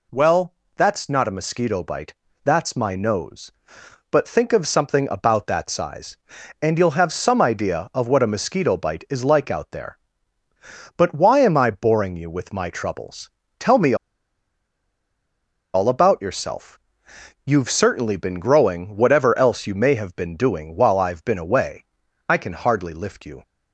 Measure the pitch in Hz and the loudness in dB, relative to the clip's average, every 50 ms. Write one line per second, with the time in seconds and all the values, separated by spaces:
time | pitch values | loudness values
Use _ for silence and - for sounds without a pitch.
0 | _ _ - 123 147 160 170 180 180 175 _ _ _ _ _ - 170 202 202 - | _ _ 0 2 4 4 4 2 0 -2 _ _ _ _ _ 0 0 0 0 -2
1 | - - 139 135 123 107 95 92 - - - - 120 113 104 90 82 - 73 69 | -8 -2 0 0 0 0 -4 -6 -8 -10 -6 -6 -4 -4 -4 -4 -6 -6 -8 -10
2 | 78 - _ _ _ _ _ _ _ 135 151 170 - - - 127 113 101 95 95 | -10 -14 _ _ _ _ _ _ _ 0 0 0 -2 -4 -6 -4 -4 -4 -4 -2
3 | 98 113 107 90 73 53 - - - - _ _ _ _ - - - - - _ | -2 -2 -2 -2 -4 -8 -16 -20 -20 -20 _ _ _ _ -20 -20 -20 -20 -20 _
4 | _ _ - 151 - - - 233 247 240 247 214 151 - - 165 147 - - 139 | _ _ 0 0 0 2 0 0 2 4 2 0 0 2 0 0 0 2 0 0
5 | 139 - - 95 - 117 110 107 - - 95 82 82 - - - 82 73 69 60 | 0 -2 -6 0 2 2 2 2 0 -2 -4 -4 -4 -6 -8 -8 -8 -8 -10 -14
6 | - - - _ _ _ - - - - - _ - 156 165 156 180 170 131 170 | -16 -18 -20 _ _ _ -20 -20 -20 -20 -10 _ -2 -2 2 2 2 2 4 2
7 | 180 160 - - - - 247 240 180 127 113 101 107 95 87 80 90 - - 131 | 0 0 0 -2 0 0 2 4 2 2 0 -2 -2 -2 -2 -4 -6 -6 -4 -4
8 | 120 120 139 139 127 107 104 101 - - - 190 180 123 95 85 - 80 80 85 | -2 2 2 2 2 2 0 -4 -6 -6 -4 -2 0 0 0 0 -2 -6 -6 -6
9 | - _ 139 127 123 135 151 147 139 - 98 80 73 _ - 76 60 - - _ | -8 _ -8 -4 2 2 2 2 2 -2 -8 -8 -8 _ -12 -14 -14 -14 -18 _
10 | _ _ _ _ _ _ _ _ _ _ _ _ _ - - - - - _ - | _ _ _ _ _ _ _ _ _ _ _ _ _ -20 -20 -20 -20 -20 _ 0
11 | 170 175 - 139 170 208 254 285 269 214 160 147 127 117 101 _ - 113 113 107 | 0 0 2 4 4 6 6 6 4 4 4 4 2 2 0 _ 2 2 2 2
12 | 101 92 90 85 85 82 82 90 87 - - 98 90 85 - - - 90 - - | 0 -2 -6 -10 -10 -8 -8 -8 -8 -8 -8 -8 -8 -8 -8 -8 -8 -8 -8 -8
13 | 53 50 - - - _ _ _ _ _ _ _ - - 254 262 175 139 113 98 | -14 -16 -18 -20 -20 _ _ _ _ _ _ _ 2 4 4 4 4 2 2 0
14 | _ _ _ _ _ _ _ _ _ _ _ _ _ _ _ _ _ _ _ _ | _ _ _ _ _ _ _ _ _ _ _ _ _ _ _ _ _ _ _ _
15 | _ _ _ _ _ _ _ _ _ _ _ _ _ _ - 95 98 120 123 - | _ _ _ _ _ _ _ _ _ _ _ _ _ _ -2 0 0 0 2 4
16 | 175 190 196 - 98 95 - - - - - - - - - _ _ _ _ _ | 4 4 4 0 -4 -10 -8 -8 -10 -10 -10 -10 -14 -20 -20 _ _ _ _ _
17 | _ _ - - - - _ _ _ 135 143 143 123 - - - - 240 240 - | _ _ -20 -20 -20 -20 _ _ _ 0 2 2 2 0 0 2 2 2 2 0
18 | 120 110 101 85 - 92 90 90 85 117 143 156 127 98 90 87 90 101 104 98 | -4 -4 -4 -4 -6 -6 -6 -4 0 4 4 4 4 4 0 -4 -10 -12 0 2
19 | 117 127 139 151 131 123 113 - 131 123 104 - - 110 98 98 117 143 143 107 | 4 4 4 4 4 2 4 4 4 2 2 0 -8 -8 -2 0 2 2 2 0
20 | 107 92 - - 90 85 82 78 123 131 95 78 78 80 85 - 123 113 95 95 | -4 -8 -8 -8 -8 -8 -4 -2 -2 0 0 -2 -8 -12 -2 0 2 2 4 2
21 | 92 90 90 82 _ 123 110 90 82 87 127 131 92 73 71 - _ _ _ _ | 0 -2 -4 -6 _ -4 -4 -4 -2 0 0 0 0 -2 -8 -16 _ _ _ _
22 | _ _ _ _ _ - 165 170 - 107 85 - - 123 117 101 92 85 78 82 | _ _ _ _ _ -2 -2 -2 -2 -8 -12 -2 -2 0 0 0 -4 -10 -10 -8
23 | 98 101 - - - 147 139 123 - _ _ _ _ _ | -10 -10 -10 -14 -18 -16 -16 -18 -20 _ _ _ _ _